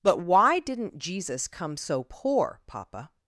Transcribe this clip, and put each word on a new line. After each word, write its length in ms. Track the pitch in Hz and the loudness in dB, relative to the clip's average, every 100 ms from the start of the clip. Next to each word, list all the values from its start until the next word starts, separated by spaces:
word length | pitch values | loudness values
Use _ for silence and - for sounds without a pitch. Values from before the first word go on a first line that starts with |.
"But 160 | 196 160 | 4 2
why 400 | 175 185 240 349 | 4 6 6 4
didn't 380 | 294 247 220 151 | -2 -6 -6 -8
Jesus 500 | 165 190 180 131 - | -8 -8 -6 -6 -6
come 300 | - 160 147 | -6 -8 -6
so 300 | - 135 127 | -4 -4 -4
poor, 520 | - 269 277 - - - | -6 0 2 0 -4 -14
papa?" 440 | 110 95 98 143 _ | -14 -12 -14 -16 _